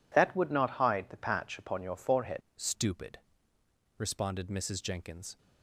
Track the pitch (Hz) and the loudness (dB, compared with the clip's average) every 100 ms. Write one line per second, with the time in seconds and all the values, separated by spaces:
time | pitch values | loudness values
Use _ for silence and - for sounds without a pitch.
0 | _ 147 185 185 165 143 127 - 127 101 | _ 6 6 4 2 2 2 4 2 2
1 | 92 - - 104 - - - 95 92 90 | -4 -8 -2 -2 -2 -14 -6 -4 -4 -6
2 | - 131 110 82 _ - - - 110 87 | 0 0 0 -8 _ -8 -6 0 0 0
3 | 60 - _ _ _ _ _ _ _ _ | -10 -16 _ _ _ _ _ _ _ _
4 | 107 - 98 95 90 98 - 95 - 90 | -6 -2 -2 -2 -4 -4 -4 -4 -4 -6
5 | 87 85 95 - _ _ | -8 -12 -14 -16 _ _